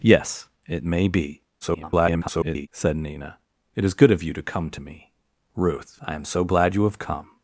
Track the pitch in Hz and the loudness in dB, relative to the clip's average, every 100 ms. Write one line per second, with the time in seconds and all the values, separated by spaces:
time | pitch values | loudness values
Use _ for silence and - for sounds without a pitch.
0 | 113 85 - - - _ - 82 85 85 | 8 6 6 -14 -16 _ -10 -6 -2 0
1 | 98 90 73 76 _ _ - 85 80 87 | 2 0 -4 -12 _ _ -6 -6 0 2
2 | 85 82 - 82 82 78 71 - 85 78 | 2 0 -2 -4 -4 -6 -10 -2 -2 -2
3 | 78 76 73 - _ _ _ - 98 92 | -6 -10 -16 -18 _ _ _ -2 -2 6
4 | 139 92 82 78 - 95 80 - 71 78 | 6 6 -2 -6 -8 -6 -6 -8 -14 -18
5 | _ _ _ _ _ - 90 71 - - | _ _ _ _ _ -2 0 -2 -10 -16
6 | - 78 73 92 90 92 90 98 104 - | -10 -10 -6 -4 0 2 2 2 0 -2
7 | - 73 73 _ | -10 -10 -10 _